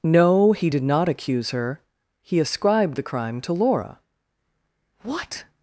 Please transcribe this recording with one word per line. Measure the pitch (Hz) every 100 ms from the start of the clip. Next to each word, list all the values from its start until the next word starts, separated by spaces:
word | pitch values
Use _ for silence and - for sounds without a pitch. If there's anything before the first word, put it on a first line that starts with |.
"No, | 160 170 175 190 208
he | 208 170
did | 143
not | 135 147 175
accuse | 139 - 127 113
her. | 123 120 147 _ _ _ _
He | _ 175
ascribed | 151 - 202 220 190
the | 135
crime | - 127 113 120
to | -
Laura." | 170 247 107 - - _ _ _ _ _ _ _ _ _ _
"What! | 220 311 - - - _